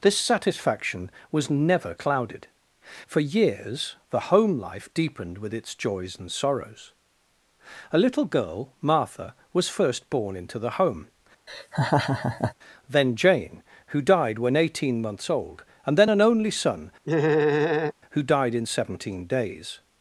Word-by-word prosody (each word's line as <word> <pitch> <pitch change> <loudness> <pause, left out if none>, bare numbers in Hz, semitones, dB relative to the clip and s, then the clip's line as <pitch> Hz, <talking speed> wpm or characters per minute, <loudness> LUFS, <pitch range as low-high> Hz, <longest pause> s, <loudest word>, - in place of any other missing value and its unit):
This 200 +1 +5
satisfaction 165 - 0 0.2
was 150 -2 0
never 155 +5 +2
clouded. 140 -5 -3 0.6
For - - 0
years, 155 +9 0
the - - -2
home 195 0 +6
life - - -10
deepened 120 - -4
with 105 +1 -9
its 115 0 -8
joys 95 -2 -5
and 90 -3 -13
sorrows. 140 - -3 1.0
A - - +4
little 260 +3 +3
girl, - - -3
Martha, - - 0 0.2
was 180 0 +2
first 125 0 -1
born 100 -2 -3
into 90 -1 -11
the - - -5
home; - - 0 1.8
then 135 -5 +3
Jane, 185 +6 +3 0.2
who 145 -1 -2
died 155 - +4
when 125 +3 +1
eighteen 150 -6 +1
months 105 -3 -6
old, - - -4 0.2
and 140 - +1
then 210 +1 +8
an 210 -1 +4
only 220 -1 +5
son, 80 - -2 1.2
who 150 -1 -1
died 135 -5 +2
in 115 -1 -3
seventeen 95 -2 -5
days. 125 +3 -4
140 Hz, 130 wpm, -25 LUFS, 110-180 Hz, 1.8 s, then